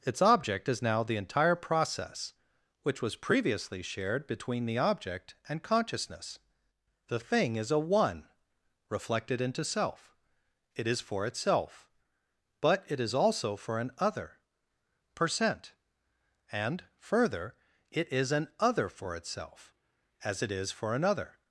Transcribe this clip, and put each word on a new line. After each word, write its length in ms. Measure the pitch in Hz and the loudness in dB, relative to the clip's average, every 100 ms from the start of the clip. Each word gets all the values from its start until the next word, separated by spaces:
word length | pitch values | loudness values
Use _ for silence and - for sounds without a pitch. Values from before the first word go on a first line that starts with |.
Its 180 | - - | -4 4
object 460 | 196 233 123 98 - | 6 6 4 -2 0
is 140 | 117 | 0
now 220 | 117 110 | 2 2
the 140 | 113 110 | 2 -2
entire 380 | 95 143 165 | 0 2 4
process 760 | 175 - 160 156 - 92 - - _ _ _ _ _ | 2 0 0 0 -4 -8 -10 -14 _ _ _ _ _
which 200 | 143 131 | -4 -2
was 140 | 117 | -4
previously 680 | - - 254 190 104 - 95 | -4 2 2 2 -2 -4 -10
shared 440 | 87 - 95 123 | -8 -4 -2 -2
between 400 | 156 113 - 120 | -4 -6 -4 -2
the 120 | 117 113 | -2 0
object 580 | 170 208 - 92 - - - | 0 0 -4 -8 -12 -20 -8
and 140 | 156 | -8
consciousness. 760 | - 226 226 117 - 82 - - _ _ _ _ _ _ _ | 0 0 0 -6 -8 -10 -14 -16 _ _ _ _ _ _ _
The 120 | 120 | -6
thing 360 | - 240 151 | 0 0 2
is 140 | 110 110 | -2 0
a 80 | 151 | 0
"one," 520 | 160 208 147 82 - _ _ _ _ _ _ | 2 2 2 -2 -14 _ _ _ _ _ _
reflected 500 | 104 - 113 - 123 | -6 0 -2 0 -2
into 240 | 127 131 | -2 -2
self; 520 | 156 214 185 - - _ _ _ _ _ _ | -4 -2 -2 -4 -20 _ _ _ _ _ _
it 120 | - 113 | -4 -2
is 140 | 120 | -2
for 260 | - 98 107 | -2 -4 -2
itself; 640 | - - 151 80 - _ _ _ _ _ _ _ _ | 0 4 4 2 -12 _ _ _ _ _ _ _ _
but 240 | 147 190 - | 2 2 0
it 120 | 139 | -4
is 140 | 113 | 0
also 420 | 131 202 220 110 | 4 2 2 -2
for 240 | 101 - 113 | -4 -4 -4
an 120 | 127 - | -4 -2
other; 400 | 208 127 82 - _ _ _ _ _ _ _ | -2 -2 -10 -16 _ _ _ _ _ _ _
percent 600 | - 165 - 226 - - _ _ _ _ _ _ _ _ | -2 -2 2 0 0 -10 _ _ _ _ _ _ _ _
and, 340 | 104 107 127 - _ | -2 -2 -2 -8 _
further, 580 | - 226 233 98 92 - _ _ _ | -2 2 2 0 -8 -12 _ _ _
it 200 | 151 170 | -4 -2
is 200 | 131 131 | 0 2
an 200 | 147 156 - | 0 -2 2
other 300 | 233 208 101 | 2 2 -2
for 260 | - 95 | -4 -8
itself 580 | 85 - - 80 - - _ _ _ _ _ | -8 -8 -10 -10 -14 -20 _ _ _ _ _
as 180 | 107 98 | -6 -2
it 100 | 113 | -2
is 200 | 95 98 | -2 -4
for 240 | - 107 | -4 -4
another. 420 | 123 180 185 85 _ _ | 0 0 0 -6 _ _